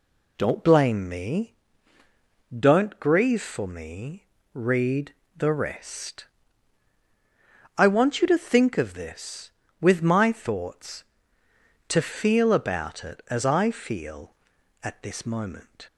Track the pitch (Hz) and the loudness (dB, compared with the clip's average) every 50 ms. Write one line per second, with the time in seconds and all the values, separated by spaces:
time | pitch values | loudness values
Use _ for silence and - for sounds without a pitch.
0 | _ _ _ _ _ _ _ - 98 107 147 220 - 165 160 151 139 123 110 101 | _ _ _ _ _ _ _ -2 0 0 0 2 4 6 6 6 6 4 0 -2
1 | 92 90 90 90 90 104 147 196 233 226 _ _ _ _ _ _ _ _ _ _ | -4 -6 -8 -8 -6 -4 -4 -4 -4 -6 _ _ _ _ _ _ _ _ _ _
2 | _ _ _ _ _ _ _ _ _ _ 127 117 123 139 151 185 208 208 - _ | _ _ _ _ _ _ _ _ _ _ -8 2 4 6 6 6 2 -2 -8 _
3 | - 147 160 180 233 262 240 202 - - - - 104 92 90 85 80 78 82 95 | 0 2 2 4 2 0 -2 -4 -4 -8 -8 -8 -8 -8 -8 -12 -12 -12 -12 -12
4 | 110 143 165 202 _ _ _ _ _ _ _ 139 113 120 127 127 123 127 135 143 | -12 -12 -14 -16 _ _ _ _ _ _ _ -6 -2 0 0 2 2 0 -2 -2
5 | 143 - _ _ _ _ _ 165 147 151 156 143 107 - - - - - - - | -6 -8 _ _ _ _ _ -2 -2 -2 0 0 -2 -4 -6 -12 -16 -16 -14 -14
6 | - - - - - _ _ _ _ _ _ _ _ _ _ _ _ _ _ _ | -14 -14 -14 -18 -20 _ _ _ _ _ _ _ _ _ _ _ _ _ _ _
7 | _ _ _ _ _ _ _ _ _ _ _ _ - - _ - 185 202 196 214 | _ _ _ _ _ _ _ _ _ _ _ _ -20 -10 _ 4 4 4 6 4
8 | 254 285 - - 349 330 349 330 - - - 240 254 247 - - 127 101 87 92 | 2 2 2 0 2 2 2 0 2 2 4 4 4 4 2 -2 -4 -4 -6 -12
9 | 87 80 - - - - - - - - _ _ _ _ _ _ 160 180 190 165 | -12 -12 -12 -14 -16 -16 -16 -16 -18 -20 _ _ _ _ _ _ 4 4 4 4
10 | 165 165 170 196 220 226 226 - - - 107 90 87 90 - _ - - - - | 2 2 4 4 4 2 0 -2 -4 -4 -4 -4 -6 -10 -12 _ -16 -16 -16 -16
11 | _ _ _ _ _ _ _ _ _ _ _ _ _ _ _ _ _ _ - 170 | _ _ _ _ _ _ _ _ _ _ _ _ _ _ _ _ _ _ 0 0
12 | - - - - - 214 220 233 233 226 202 147 - - 92 85 78 76 - - | 0 -2 -8 -2 0 2 2 4 4 4 2 2 0 -2 -4 -4 -6 -8 -12 -12
13 | - 80 - - _ - 123 120 123 131 147 175 208 233 226 - - - 113 87 | -14 -14 -14 -16 _ -6 -6 -2 0 2 2 2 0 0 -2 -6 -8 -8 -8 -8
14 | 78 73 78 73 - - _ _ _ _ _ _ _ _ _ _ - 107 - _ | -8 -12 -14 -14 -18 -20 _ _ _ _ _ _ _ _ _ _ -10 -10 -10 _
15 | - 104 - - - 120 113 113 107 95 80 82 - _ _ - - - _ | -14 -12 -12 -10 -8 -6 -6 -6 -6 -8 -10 -14 -18 _ _ -20 -20 -20 _